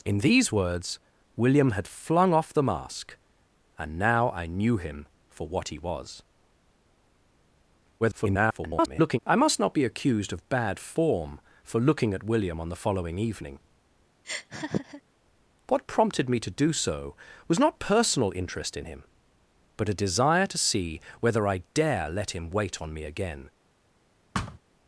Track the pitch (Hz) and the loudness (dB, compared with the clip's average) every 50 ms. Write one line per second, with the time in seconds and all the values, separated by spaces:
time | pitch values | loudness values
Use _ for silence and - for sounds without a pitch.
0 | _ 107 101 101 110 147 233 262 240 - 110 104 92 87 87 87 85 - - - | _ 0 0 2 4 6 6 6 4 4 2 2 2 2 -2 -4 -4 -8 -12 -12
1 | _ _ _ _ _ _ _ - 113 127 135 147 139 131 101 104 - - - - | _ _ _ _ _ _ _ 2 4 6 6 6 6 4 2 0 -6 -6 -14 -16
2 | - - 160 170 185 190 165 156 160 - - 156 139 120 92 71 131 - - - | -4 0 4 4 4 6 4 2 2 2 0 2 2 2 0 -2 -6 -10 -12 -14
3 | - - - _ _ _ _ _ _ _ _ _ _ _ _ - 78 78 78 85 | -14 -14 -18 _ _ _ _ _ _ _ _ _ _ _ _ -10 -8 -8 -2 2
4 | 98 113 117 117 120 123 - 87 85 82 85 95 104 117 120 101 82 78 73 73 | 4 4 4 4 2 2 0 -4 -6 -4 -2 0 2 2 2 0 -2 -8 -10 -10
5 | 64 _ _ _ _ _ - - 85 78 87 90 82 - - - - 87 82 67 | -14 _ _ _ _ _ -10 -10 -8 -4 -4 -4 -4 -4 -10 -8 -6 -6 -6 -6
6 | 65 - - - _ _ _ _ _ _ _ _ _ _ _ _ _ _ _ _ | -8 -12 -18 -20 _ _ _ _ _ _ _ _ _ _ _ _ _ _ _ _
7 | _ _ _ _ _ _ _ _ _ _ _ _ _ _ _ _ _ _ _ _ | _ _ _ _ _ _ _ _ _ _ _ _ _ _ _ _ _ _ _ _
8 | 113 113 - - - 101 98 98 107 110 - - - 85 - - 330 - - - | 0 0 0 0 0 0 2 4 2 2 2 -2 -8 -4 0 0 0 0 2 0
9 | 160 151 - 120 _ - 165 220 294 311 - - 214 190 - 156 131 113 - - | 2 2 2 -4 _ 2 2 4 4 2 2 2 0 0 0 0 0 0 -2 0
10 | - 147 117 104 98 - 110 - _ _ 135 127 117 101 92 - - - - - | 0 2 2 2 0 -4 -6 -10 _ _ -2 -2 0 -2 -4 -6 -8 -6 -2 0
11 | 165 156 117 90 78 71 73 - _ _ _ _ _ - - 113 120 143 151 - | 2 2 2 0 -2 -6 -10 -14 _ _ _ _ _ -4 -2 2 2 2 2 2
12 | 127 110 98 - 95 107 117 113 98 90 80 80 82 85 87 - - 113 98 95 | 2 0 0 -2 -2 0 0 0 0 -2 -4 -4 -6 -6 -8 -4 -2 -2 0 0
13 | 87 85 82 92 113 117 104 - 80 71 67 - _ _ _ _ _ _ _ _ | -2 -4 -4 -2 -4 -4 -4 -6 -12 -14 -14 -16 _ _ _ _ _ _ _ _
14 | _ _ _ _ _ - - - - _ - - 320 294 - - 277 - - 285 | _ _ _ _ _ -10 -10 -10 -10 _ -10 -10 -6 -4 -4 -4 -4 -6 -18 -20
15 | _ _ _ _ _ _ _ _ _ _ _ _ _ - - - - - - - | _ _ _ _ _ _ _ _ _ _ _ _ _ -2 -2 -2 -2 -2 2 2
16 | 220 208 - - 139 123 123 117 - - 92 - 139 165 151 - - 98 80 71 | 2 4 2 -2 0 0 0 -2 -2 -6 -2 0 0 0 2 0 -2 -2 -4 -4
17 | 69 73 - - - - - - - - 170 196 277 320 - _ - - 202 226 | -6 -10 -12 -14 -20 -20 -20 -20 -2 0 2 4 4 2 2 _ 0 2 4 4
18 | 233 - - 151 117 95 87 90 92 82 - 80 76 - - 82 - - 71 69 | 4 2 2 2 0 0 0 -4 -6 -6 -6 -8 -8 -8 -8 -8 -10 -10 -14 -16
19 | - _ _ _ _ _ _ _ _ _ _ _ _ _ _ - 110 104 98 - | -16 _ _ _ _ _ _ _ _ _ _ _ _ _ _ -4 -2 -2 0 0
20 | 101 98 87 107 127 147 165 180 196 196 - - - - - 104 87 82 78 76 | -2 0 2 4 4 4 4 4 2 0 0 -2 0 0 0 0 -2 -4 -6 -10
21 | - - - - - 117 107 113 104 98 98 92 - _ _ 151 156 156 131 95 | -14 -18 -8 0 0 2 2 4 2 2 0 0 -4 _ _ 0 2 2 0 -2
22 | 80 76 82 101 101 - - 90 85 82 82 107 107 90 - - 80 78 78 78 | -2 -4 -4 -4 -6 -4 -6 -8 -8 -2 -2 -2 -2 -2 -6 -8 -8 -10 -8 -8
23 | 76 76 78 - 98 87 76 69 65 - _ _ _ _ _ _ _ _ _ _ | -10 -10 -6 -6 -6 -6 -6 -10 -14 -20 _ _ _ _ _ _ _ _ _ _
24 | _ _ _ _ _ _ _ - - - - - _ _ _ _ _ | _ _ _ _ _ _ _ -6 -6 -6 -12 -20 _ _ _ _ _